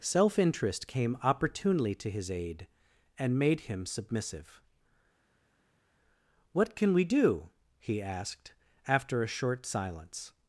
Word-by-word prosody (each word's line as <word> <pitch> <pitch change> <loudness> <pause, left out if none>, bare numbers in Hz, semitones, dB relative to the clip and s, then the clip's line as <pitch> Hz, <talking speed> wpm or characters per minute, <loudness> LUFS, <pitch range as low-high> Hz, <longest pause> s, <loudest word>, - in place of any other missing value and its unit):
Self 200 +3 +4
interest 170 -5 +1
came 125 -2 -1
opportunely 140 - +2
to 110 - -7
his 100 -3 -6
aid, 85 -3 -7 0.5
and 130 -1 +1
made 150 +3 +4
him 95 -10 -7
submissive. 110 -6 -6 1.9
"What 215 +4 +2
can 200 -4 +4
we 180 - +7
do?" 185 - +3 0.3
he 105 -2 -3
asked 95 -2 -8 0.3
after 135 -2 +2
a 115 - 0
short 125 +2 -2
silence. 90 -4 -6
125 Hz, 120 wpm, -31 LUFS, 100-160 Hz, 1.9 s, we